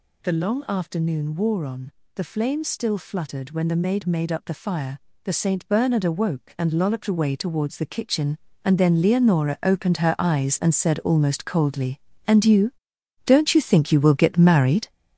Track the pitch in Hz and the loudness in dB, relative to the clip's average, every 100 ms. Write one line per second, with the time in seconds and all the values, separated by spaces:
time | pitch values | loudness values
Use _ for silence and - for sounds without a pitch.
0 | _ _ - 165 180 262 285 196 175 170 | _ _ -4 -2 -2 -4 -4 -6 -4 -4
1 | 165 160 151 156 220 208 139 131 131 _ | -4 -4 -6 -4 -4 -4 -6 -8 -14 _
2 | _ - 175 214 240 294 311 - 226 202 | _ -12 -8 -4 -4 -4 -6 -6 -4 -4
3 | - 190 156 139 131 160 165 165 185 202 | -6 -8 -6 -10 -8 -4 -2 -2 -2 -4
4 | 180 165 165 165 - 160 - 170 135 139 | -2 -4 -2 -6 -6 -8 -6 -6 -6 -10
5 | _ _ - 165 196 190 - 208 254 240 | _ _ -8 -4 -2 -4 -2 0 2 0
6 | 180 165 214 135 _ - 170 160 190 220 | 0 -2 -4 -4 _ -4 -2 0 -2 -2
7 | - 175 147 139 180 160 147 - 156 - | -4 -2 -2 -4 -4 -4 -4 -6 -8 -8
8 | - - 143 151 - - 196 185 180 165 | -6 -4 -4 -6 -12 -8 -2 2 2 2
9 | 185 247 240 165 147 143 185 190 180 165 | 2 2 2 2 0 -2 0 0 0 0
10 | 165 - 180 147 135 - 170 156 170 151 | 0 0 0 0 0 0 0 0 0 0
11 | - 160 143 143 - 175 147 139 131 135 | 0 2 2 -2 -4 0 0 -2 -6 -8
12 | - - - 214 220 208 214 _ _ _ | -16 -10 2 4 6 4 2 _ _ _
13 | _ _ - 269 302 320 - 175 147 151 | _ _ 4 4 4 0 4 2 4 4
14 | 151 143 - 170 175 160 127 175 - _ | 4 4 2 6 6 6 4 0 -2 _
15 | _ | _